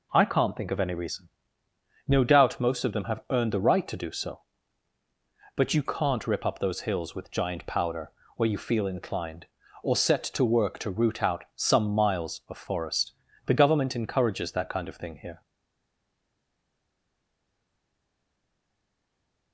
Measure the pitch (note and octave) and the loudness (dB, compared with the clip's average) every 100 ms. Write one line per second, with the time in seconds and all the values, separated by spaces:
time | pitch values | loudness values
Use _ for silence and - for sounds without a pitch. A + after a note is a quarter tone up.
0 | _ E3+ G#3 D#3 A2+ - F#2+ F#2+ F2+ F2 | _ 2 4 2 0 -2 -4 0 0 -2
1 | E2+ - E2+ _ _ _ _ _ _ _ | -4 -8 -16 _ _ _ _ _ _ _
2 | - C#3 C3+ C#3+ B2+ - B2 C3+ B2 G#2 | 2 4 6 8 6 4 0 0 -2 -2
3 | F2+ A2 _ B2+ A#2 G2+ A2 F#3 - F#2+ | -4 -6 _ -2 0 2 2 2 -2 -8
4 | E2+ - - - _ _ _ _ _ _ | -8 -6 -10 -10 _ _ _ _ _ _
5 | _ _ _ _ - - C3+ D3+ - - | _ _ _ _ -12 -2 0 0 -2 -2
6 | D3 A#2+ - G#2 G#2 - G2 F2+ - F#2+ | 0 0 0 0 0 -2 -4 -2 -2 -2
7 | E2 F#2+ - - F2+ F2 - G2 E2+ E2 | -4 -8 -6 -4 -4 -4 -4 -2 -2 -4
8 | - _ _ - A2+ G2+ - A2+ G2 F#2 | -10 _ _ -2 0 0 -2 -2 0 -6
9 | - F#2+ E2 E2 - _ _ - - B2 | -6 -6 -6 -10 -18 _ _ -8 -2 0
10 | - C#3+ - - A#2+ A#2 G2+ - G#2+ F#2 | 2 0 0 0 2 4 2 -2 -6 0
11 | A#2 - G2 F2 - - - B2 G#2 G#2 | 0 2 -2 -2 -8 -6 2 2 4 2
12 | G#2+ F#2 E2 - _ - - F2+ E2 - | 2 0 -4 -10 _ -16 -6 -4 -2 -4
13 | - _ _ _ - B2+ C#3+ D#3 C3+ B2 | -6 _ _ _ -2 4 4 4 0 -4
14 | A2 - A#2+ G2 F2 F2+ F2+ F#2+ E2 - | -2 0 0 -2 -4 -4 -4 -6 -6 -10
15 | E2+ D2+ F2 E2+ _ _ _ _ _ _ | -12 -10 -14 -14 _ _ _ _ _ _
16 | _ _ _ _ _ _ _ _ _ _ | _ _ _ _ _ _ _ _ _ _
17 | _ _ _ _ _ _ _ _ _ _ | _ _ _ _ _ _ _ _ _ _
18 | _ _ _ _ _ _ _ _ _ _ | _ _ _ _ _ _ _ _ _ _
19 | _ _ _ _ _ | _ _ _ _ _